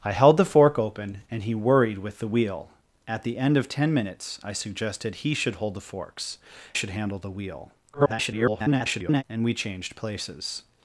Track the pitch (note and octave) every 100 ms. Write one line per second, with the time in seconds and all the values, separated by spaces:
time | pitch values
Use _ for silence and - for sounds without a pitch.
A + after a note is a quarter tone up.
0 | G#2 G2+ C#3 D#3 F#3 D3+ D3 D3 G#2+ G#2+
1 | G2+ G2+ - A2+ G#2 A2 A2 C3+ A#2 G2
2 | G2+ - A2 A#2 G#2+ F2 - _ _ _
3 | - A2+ - A#2 C3+ D3 B2 - D3+ D3
4 | G2 F2+ - - G#2 G2+ G#2+ G2 A2 G2+
5 | A2 - D3+ D3 B2+ G2 G#2+ F#2+ - F#2+
6 | - - - - - - - - G2 F#2+
7 | G#2+ G2 G2 F#2+ G2 C#2+ - _ _ C#3+
8 | C#3+ A2 - A2 A#2 G#2+ G#2+ C3+ A#2+ A2
9 | F#2 C#3+ - A2+ A#2 A2+ A2 F#2 F2+ -
10 | A2 G2+ - D2 - - _ _